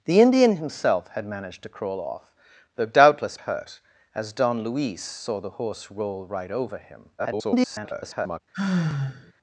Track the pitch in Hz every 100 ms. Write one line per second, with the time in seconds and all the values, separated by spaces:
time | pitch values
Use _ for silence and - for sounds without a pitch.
0 | - 185 247 262 247 175 151 - 131 92
1 | - - 104 101 95 - - - 101 95
2 | 76 87 _ _ _ - _ - 110 139
3 | 147 - 104 - - 95 - - _ _
4 | _ - 110 107 123 117 110 131 139 85
5 | - - - 104 95 - 113 - - 101
6 | 104 95 92 98 92 110 120 95 - 58
7 | - - - 107 214 240 247 - 214 -
8 | - - 90 85 _ - 196 185 160 143
9 | 135 127 - _